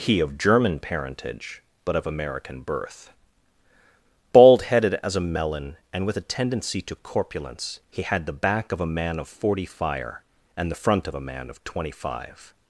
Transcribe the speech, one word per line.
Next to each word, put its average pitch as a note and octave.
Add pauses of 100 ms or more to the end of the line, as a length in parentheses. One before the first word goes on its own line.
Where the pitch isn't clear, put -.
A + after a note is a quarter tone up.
He G#2+
of D2
German G2+
parentage, C2+ (240)
but E2+
of D#2+
American D2
birth. - (1200)
Bald B2+
headed A2
as F#2+
a G2
melon D#2 (160)
and F#2
with G#2
a G2
tendency B2
to -
corpulence, - (100)
he -
had F2+
the D#2+
back G2
of F2+
a F2
man E2
of D#2
forty G2
fire C2 (340)
and E2+
the D2+
front G2+
of D#2
a C#2
man C2
of -
twenty E2
five. - (180)